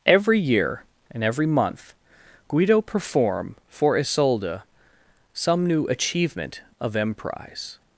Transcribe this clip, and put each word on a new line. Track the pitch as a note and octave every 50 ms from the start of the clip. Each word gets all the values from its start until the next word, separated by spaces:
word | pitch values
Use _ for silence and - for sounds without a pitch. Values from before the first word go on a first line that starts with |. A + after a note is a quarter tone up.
| _
Every | - F3 G3 G#3 A3+ A3 A3
year | F3 C3+ A#2 G#2 E2+ - G2+ - - _ _ _ _ _
and | - A#2 A2
every | A2 A#2+ C#3 D#3
month | D#3+ D#3 C3+ G#2+ F2+ - - - - - _ _ _ _ _ - - - _ _
Guido | _ D3 D3+ F#3 F3 A3 A3
perform | G#3+ - - G3+ - - - D3 A#2+ G#2 F#2 F2+ F2+ F#2 - _ _ _
for | - - D3 D3+ -
Isolde | - C#3 - - - C#3+ C3+ B2 G#2+ G2 E2+ E2 G#2+ - _ _ _ _ _ _ _ _ _ _ _ _ _ _
some | - - E3+ E3+ F3 F3+
new | F3 E3 D#3 D3
achievement | - B2+ - - - - F3 F3 D#3+ - F#2 D#2 C#2 - - - _ _ _
of | B2 A#2 G#2+
emprise. | G#2+ G#2+ A2 G#2+ - - - - - - - - - - - - _ _ _ _